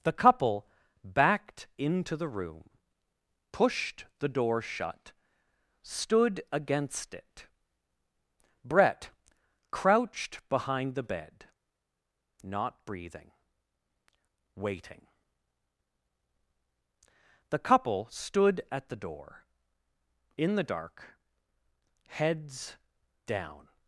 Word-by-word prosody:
The 160 - +2
couple 115 - +6 0.4
backed 185 - +3
into 160 +3 -1
the 170 +1 -3
room, 90 - -9 0.8
pushed - - +1
the 145 - -2
door 120 -4 +1
shut, 115 - -7 0.7
stood 225 -1 +2
against 145 -1 -2
it. - - -17 1.2
Brett - - +5 0.6
crouched 220 +5 +2
behind 135 0 -1
the 135 - -3
bed, 85 -9 -9 1.0
not 100 +2 -5
breathing, 85 -5 -12 1.2
waiting. 95 -3 -7 2.5
The 150 - 0
couple 255 +1 +4
stood 200 -1 +2
at 135 0 -6
the 125 - -7
door, 80 -9 -13 0.9
in 165 +8 +1
the 195 - +2
dark, 85 - -7 1.0
heads 155 -4 -3 0.5
down - - -6
140 Hz, 80 wpm, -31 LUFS, -, 2.5 s, couple